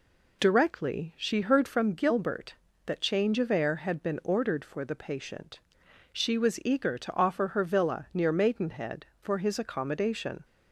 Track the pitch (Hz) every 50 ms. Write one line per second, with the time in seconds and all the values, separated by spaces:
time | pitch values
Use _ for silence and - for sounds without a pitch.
0 | _ _ _ _ _ _ _ _ - 190 185 233 311 330 - - 165 135 - -
1 | 170 160 _ - - - 220 214 190 202 269 277 254 - - 240 226 214 175 -
2 | 294 302 240 240 165 160 - - - - - _ _ _ _ _ _ - 165 -
3 | - - 208 196 202 214 214 247 247 226 220 170 151 147 156 156 156 185 175 151
4 | - 170 151 - - - 185 226 254 220 165 143 - - - 147 139 131 151 -
5 | - - 147 131 - - - - - - - - _ _ _ _ _ - - -
6 | - _ _ - - - 226 226 226 233 - - - 240 269 269 - 170 123 127
7 | - - - - 185 190 180 - 196 185 - 214 190 165 196 196 180 160 127 -
8 | - - - 180 170 160 156 175 202 226 233 - 190 160 - 123 117 113 - -
9 | - _ _ _ _ - 196 190 175 208 202 - 220 - - - 131 135 127 147
10 | 202 226 220 - - 135 - - - _ _ _ _ _